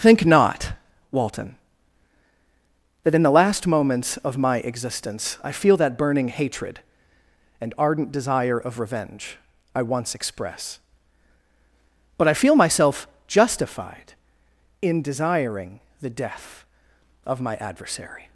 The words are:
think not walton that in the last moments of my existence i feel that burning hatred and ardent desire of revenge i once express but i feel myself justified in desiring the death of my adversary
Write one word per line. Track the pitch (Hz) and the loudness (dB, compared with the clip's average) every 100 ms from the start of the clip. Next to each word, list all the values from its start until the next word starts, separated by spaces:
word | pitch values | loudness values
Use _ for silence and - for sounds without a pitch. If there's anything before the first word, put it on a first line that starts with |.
think | 226 226 | 8 8
not | 165 156 110 - - - _ _ _ | 8 6 6 0 -8 -10 _ _ _
walton | 135 110 - 104 123 _ _ _ _ _ _ _ _ _ _ _ _ _ _ | -4 -4 -6 -12 -14 _ _ _ _ _ _ _ _ _ _ _ _ _ _
that | 165 | 2
in | 160 | 4
the | 156 | 6
last | 151 190 202 180 | 6 6 0 0
moments | 156 139 123 120 - | 2 2 0 -4 -6
of | 143 | -6
my | 127 131 123 | -2 0 0
existence | 120 120 120 - 113 107 - - | -4 -8 -8 -8 -10 -8 -10 -10
i | 139 | -10
feel | - 196 190 | 0 4 4
that | 147 | 2
burning | 123 147 143 127 | 0 0 0 -2
hatred | - 139 - 95 - _ _ _ _ _ _ _ _ | -4 -6 -6 -12 -14 _ _ _ _ _ _ _ _
and | 117 - | -10 -2
ardent | 151 156 135 | -2 0 -4
desire | 139 131 131 123 120 | -6 -2 0 0 -2
of | 127 117 | -4 -8
revenge | 107 113 95 104 - - _ _ _ | -6 -6 -10 -14 -16 -18 _ _ _
i | 135 | -6
once | 117 123 113 | -2 -4 -4
express | - - - 92 - - - _ _ _ _ _ _ _ _ _ _ _ _ _ - | -8 -10 -8 -10 -10 -14 -16 _ _ _ _ _ _ _ _ _ _ _ _ _ 0
but | 160 | 2
i | |
feel | 151 262 | 4 4
myself | 302 165 - 147 - - _ _ | 6 4 4 2 2 -14 _ _
justified | 202 226 - 135 - 90 - - _ _ _ _ _ _ _ | 2 4 2 -6 -6 -14 -18 -20 _ _ _ _ _ _ _
in | 185 165 | -2 -2
desiring | 143 135 160 175 127 101 90 101 _ _ | -2 -4 0 0 -2 -6 -10 -16 _ _
the | 135 | -12
death | 117 117 - - - _ _ _ _ _ _ | -8 -10 -10 -20 -20 _ _ _ _ _ _
of | - 127 | -8 -6
my | 123 107 | -6 -6
adversary | 107 87 - - - - - | -10 -12 -12 -12 -12 -20 -20